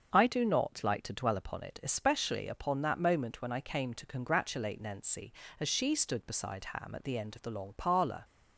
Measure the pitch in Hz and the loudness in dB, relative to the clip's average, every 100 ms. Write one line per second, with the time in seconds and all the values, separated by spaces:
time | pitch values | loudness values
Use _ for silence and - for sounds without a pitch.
0 | _ 185 240 254 233 147 - - 104 104 | _ 6 6 4 4 4 2 0 0 0
1 | - 98 123 98 - 92 90 - - - | -2 0 2 0 -2 -8 -8 -8 -4 2
2 | 277 294 - 107 98 - - 139 151 - | 2 2 0 -2 -4 -4 -2 0 0 2
3 | 175 170 117 - 123 123 - 147 131 117 | 4 4 0 -4 -4 -4 -2 -2 -2 -6
4 | - 131 123 165 - 135 107 - 107 101 | -6 -6 0 0 0 -4 -4 -4 -8 -8
5 | - - 101 - - - 151 - 269 302 | -8 -8 -10 -16 -20 -6 -2 0 0 0
6 | - 117 - - 101 98 - - - 104 | 0 -2 -4 -6 -6 -6 -8 -8 -8 -8
7 | - 120 107 - - 104 98 - 175 185 | -4 -4 -6 -8 -8 -6 -8 -4 2 4
8 | 131 90 - _ _ | 2 -2 -12 _ _